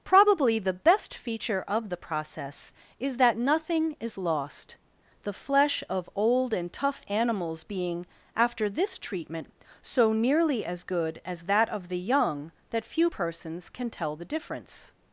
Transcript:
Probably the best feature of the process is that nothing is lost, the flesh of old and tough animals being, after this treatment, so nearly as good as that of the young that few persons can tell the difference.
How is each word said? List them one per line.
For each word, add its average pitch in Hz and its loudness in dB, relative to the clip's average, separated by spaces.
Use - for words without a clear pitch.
Probably 349 4
the 185 0
best - 2
feature 220 -4
of 220 -2
the 175 -4
process 151 -8
is 262 -4
that 240 4
nothing 311 0
is 226 -6
lost, 160 -4
the 202 -4
flesh 277 2
of 185 -2
old 240 2
and 175 -2
tough - -2
animals 202 0
being, 175 -4
after 220 0
this 285 -2
treatment, - -8
so 220 4
nearly 262 2
as 175 -6
good 165 -2
as 170 -8
that 202 2
of 180 -6
the 180 -2
young 180 0
that 226 -2
few 339 2
persons 170 -4
can 247 -6
tell 151 -4
the 170 -12
difference. - -10